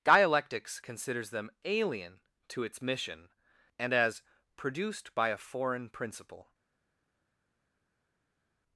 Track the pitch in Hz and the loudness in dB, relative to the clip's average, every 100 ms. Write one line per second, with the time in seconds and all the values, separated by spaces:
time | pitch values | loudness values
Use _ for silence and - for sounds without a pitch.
0 | - 180 185 147 - 117 - - - 113 | 8 8 8 4 2 -8 -8 -14 -12 -10
1 | - 120 107 110 107 _ 175 214 208 110 | -4 -4 -4 -6 -6 _ -4 -2 -2 -4
2 | 87 92 _ _ _ - 110 - 127 131 | -8 -16 _ _ _ -6 -6 -4 -4 -4
3 | - 82 85 _ _ _ _ - 123 123 | -6 -10 -16 _ _ _ _ -6 2 4
4 | 117 107 _ _ _ - 139 135 214 208 | 4 0 _ _ _ -8 -6 -4 -6 -6
5 | - - 113 104 - 127 131 123 120 - | -6 0 0 -2 -8 -4 -4 -4 -8 -8
6 | 117 - - 87 - _ _ _ _ _ | -10 -10 -18 -20 -20 _ _ _ _ _
7 | _ _ _ _ _ _ _ _ _ _ | _ _ _ _ _ _ _ _ _ _
8 | _ _ _ _ _ _ _ | _ _ _ _ _ _ _